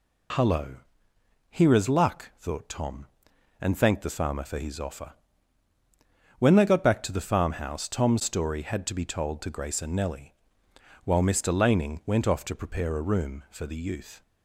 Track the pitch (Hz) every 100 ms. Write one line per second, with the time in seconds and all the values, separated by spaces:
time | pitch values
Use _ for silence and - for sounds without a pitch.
0 | _ _ _ - 120 80 69 65 _ _
1 | _ _ _ _ _ - 165 113 101 147
2 | 160 - - _ - 76 - - 73 67
3 | 69 _ _ _ _ _ 92 95 113 95
4 | 82 - 76 71 71 73 76 69 69 -
5 | 69 - _ _ _ _ _ _ _ _
6 | _ _ _ _ 131 196 196 190 - 107
7 | - 95 - 101 85 78 71 73 - -
8 | 120 113 - 95 80 78 76 104 87 90
9 | 85 - 76 76 - 76 71 - 78 92
10 | 95 67 71 _ _ _ _ _ _ -
11 | - 87 92 98 - 90 113 101 73 78
12 | - 110 113 85 - 90 - - 85 78
13 | 80 104 71 67 - - 73 80 90 76
14 | - - _ _